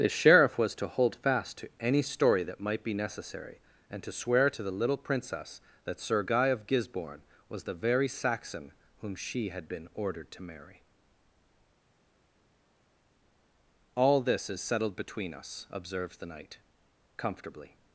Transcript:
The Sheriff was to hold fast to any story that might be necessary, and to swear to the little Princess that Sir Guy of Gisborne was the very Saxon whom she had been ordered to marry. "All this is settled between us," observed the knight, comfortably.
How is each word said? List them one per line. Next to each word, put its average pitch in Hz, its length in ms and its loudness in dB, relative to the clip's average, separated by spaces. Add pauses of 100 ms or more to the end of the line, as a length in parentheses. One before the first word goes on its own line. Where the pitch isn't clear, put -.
The 110 80 2
Sheriff 151 480 8
was 110 200 2
to 101 100 -4
hold 123 300 2
fast 127 420 -2
to - 100 -12 (100)
any 131 220 2
story 117 440 4
that 87 140 -8
might 107 240 -2
be 110 120 -2
necessary, - 640 -6 (280)
and 101 140 -8
to 104 100 -8
swear 127 380 4
to 113 140 -6
the 98 80 -2
little 117 260 0
Princess - 640 -4 (220)
that - 160 -6
Sir 107 240 2
Guy 120 260 2
of 117 200 0
Gisborne 85 560 -2 (260)
was 101 160 -8
the 95 100 -4
very 120 320 2
Saxon 110 640 -6 (280)
whom 98 180 -6
she 113 320 -4
had 85 180 -8
been 85 280 -8
ordered 90 360 -6
to - 120 -14
marry. 80 420 -16 (3000)
"All 135 280 4
this 117 260 0
is 95 140 -8
settled 107 340 -2
between 95 380 -6
us," - 340 -14
observed 92 520 -8
the 90 60 -10
knight, 78 340 -14 (580)
comfortably. 80 580 -8 (180)